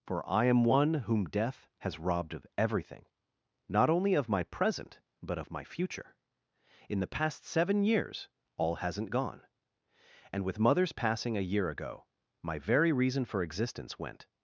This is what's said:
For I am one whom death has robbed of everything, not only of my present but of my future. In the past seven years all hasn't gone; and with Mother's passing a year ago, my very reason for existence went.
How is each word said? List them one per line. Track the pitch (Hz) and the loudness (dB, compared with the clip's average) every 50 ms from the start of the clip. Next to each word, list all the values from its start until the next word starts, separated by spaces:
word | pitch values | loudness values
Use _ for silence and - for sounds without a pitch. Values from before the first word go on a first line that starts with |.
| _ | _
For | - 95 82 - | -4 -4 -4 -2
I | - 92 104 120 | 0 2 4 4
am | 127 123 123 120 | 6 6 6 6
one | 117 127 139 147 156 160 147 104 | 6 6 4 4 2 0 -2 0
whom | 92 113 107 95 | 0 0 0 0
death | - - 104 110 131 - - - _ _ _ | 0 0 0 0 0 -4 -8 -20 _ _ _
has | - 98 85 82 | -6 -6 -6 -2
robbed | 80 92 87 87 85 80 80 | -2 0 0 0 -2 -4 -8
of | 73 - - _ | -12 -12 -8 _
everything, | - 110 107 113 92 - - - - - _ _ _ _ _ _ _ _ _ _ _ _ - | 0 0 2 0 -2 -4 -6 -16 -18 -18 _ _ _ _ _ _ _ _ _ _ _ _ 0
not | 92 104 120 139 | 2 4 4 4
only | 165 175 190 202 190 | 4 2 2 2 2
of | 151 123 - | 2 2 2
my | 107 92 87 | 0 0 0
present | _ - - 185 220 - - - - - - _ _ _ _ | _ -2 0 0 0 0 -4 -10 -12 -18 -20 _ _ _ _
but | - 85 87 80 | -6 -4 -4 -4
of | 78 - | -4 -6
my | 85 76 - | -8 -10 -10
future. | - - - 180 - - - - - _ _ _ _ _ _ _ _ _ _ _ _ - - - _ | -8 -4 -4 -4 -4 -4 -10 -12 -14 _ _ _ _ _ _ _ _ _ _ _ _ -20 -20 -10 _
In | 104 98 | -2 -2
the | 95 - | -2 -2
past | - - 151 156 - - - | 0 -2 -2 -2 -2 -6 -16
seven | - - 160 175 170 202 208 202 | -2 0 0 2 2 2 0 2
years | 214 226 180 - - - - - - _ _ _ _ _ | 2 0 0 -2 -4 -8 -12 -14 -14 _ _ _ _ _
all | - 82 80 85 | -4 -2 -2 -2
hasn't | - 90 90 85 98 110 - | -2 -2 -4 -2 -2 -6 -2
gone; | 107 127 135 95 - - - _ _ _ _ _ _ _ _ _ _ _ _ - - - - - | -2 -2 -2 -2 -8 -12 -20 _ _ _ _ _ _ _ _ _ _ _ _ -20 -20 -20 -16 -8
and | - 101 92 | -6 -2 -2
with | 95 87 98 | -2 0 4
Mother's | 110 117 143 175 185 170 | 4 4 6 4 2 -2
passing | - - 120 110 113 110 - 120 113 | -2 -2 0 0 0 0 -2 -2 -2
a | 101 | -2
year | 98 90 98 104 95 82 | -2 0 0 0 0 -2
ago, | 73 69 78 62 53 52 - _ _ _ _ _ _ _ | -4 -6 -8 -8 -8 -10 -16 _ _ _ _ _ _ _
my | - 82 80 76 | -6 -6 -6 -4
very | 73 92 117 139 165 170 | 0 0 2 2 2 2
reason | 151 123 127 131 123 139 123 | 2 2 2 2 2 -2 -4
for | - - 101 | -2 -2 -2
existence | 87 80 - - 117 123 - - 64 - - - | -2 -2 -2 -4 -4 -4 -4 -10 -10 -10 -10 -8
went. | 80 64 53 - - _ _ _ | -8 -10 -10 -14 -20 _ _ _